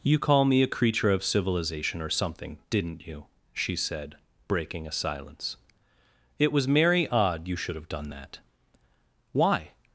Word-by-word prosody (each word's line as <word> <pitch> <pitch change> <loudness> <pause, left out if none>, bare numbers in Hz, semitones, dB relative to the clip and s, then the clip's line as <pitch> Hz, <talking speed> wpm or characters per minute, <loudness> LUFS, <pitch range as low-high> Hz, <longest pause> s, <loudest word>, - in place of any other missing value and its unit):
"You 150 +2 +4
call 140 -2 +5
me 135 -1 +5
a 130 - +4
creature 110 -3 +2
of 95 -1 +1
civilization, 85 -5 -1
or 80 0 -6
something, - - -3
didn't 85 -1 -3
you?" 75 -2 -12 0.3
she - - -2
said, - - -4 0.3
breaking 80 0 -3
a - - -12
silence. 75 -2 -5 0.8
"It 150 0 +3
was 140 -3 +2
merry 165 +3 +5
odd 90 -8 +1
you 90 - -3
should 90 -2 -5
have 80 +1 -12
done 75 0 -7
that." 70 -2 -13 0.9
"Why?" - - +2
90 Hz, 155 wpm, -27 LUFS, 80-130 Hz, 0.9 s, call